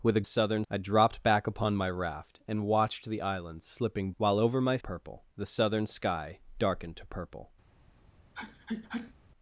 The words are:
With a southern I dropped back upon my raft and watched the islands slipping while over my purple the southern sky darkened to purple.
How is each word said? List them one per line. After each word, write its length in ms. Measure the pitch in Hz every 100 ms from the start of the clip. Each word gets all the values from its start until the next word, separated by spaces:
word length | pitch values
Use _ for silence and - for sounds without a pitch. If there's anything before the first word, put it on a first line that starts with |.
With 140 | 117 107
a 40 |
southern 400 | 101 - 107 107 107
I 80 | 101
dropped 460 | 95 107 113 -
back 240 | 113 104 110
upon 300 | 101 110 101
my 120 | 92
raft 520 | 90 87 76 - _ -
and 200 | 107 104
watched 420 | 107 107 - 110
the 120 | 107
islands 440 | 95 95 85 82
slipping 460 | - - 117 104 95 92
while 220 | 104 101
over 220 | 117 131
my 180 | 127 127
purple 460 | - 87 - - - -
the 100 | 98
southern 400 | - 107 107 107
sky 540 | - 101 85 76 - - -
darkened 380 | 101 90 82 82
to 80 | -
purple. 460 | - 85 57 - _ _ _ - _ - - - - - - - 226 - 233 - - - _